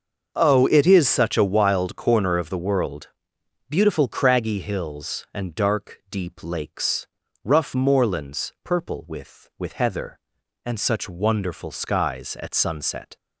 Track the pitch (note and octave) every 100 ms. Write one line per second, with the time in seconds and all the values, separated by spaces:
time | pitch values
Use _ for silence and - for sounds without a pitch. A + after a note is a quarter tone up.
0 | _ _ _ - D#3 C3 C3+ D3 C#3 F#3+
1 | C#3+ - A2+ - G2+ G#2 G2+ F#2+ F#2 -
2 | - A2+ F#2+ F2 E2 F#2 F2+ G2 D#2 D2
3 | - _ _ _ _ _ _ D3+ G#3+ E3
4 | C3+ - C3 B2+ A2 G#2 D#2+ G2+ D#2+ D2
5 | D2 - - G2 F#2 D#2+ G2+ G#2 - -
6 | _ G2 F2 - E2 E2+ D2+ - - -
7 | - _ _ _ G2+ D3+ D3 B2+ C3 C#3
8 | A#2+ F2 C#2 C#2+ - _ - F3 - D2+
9 | D#2+ D2 C2+ - _ _ F2 - A#2+ F#2
10 | A#1 - _ _ _ _ A#2+ A2+ - A2+
11 | - F2 G#2+ A2 F2+ - E2 - - G2
12 | D#2+ C2 C2 - - - F#2+ D#2 - -
13 | - - _ _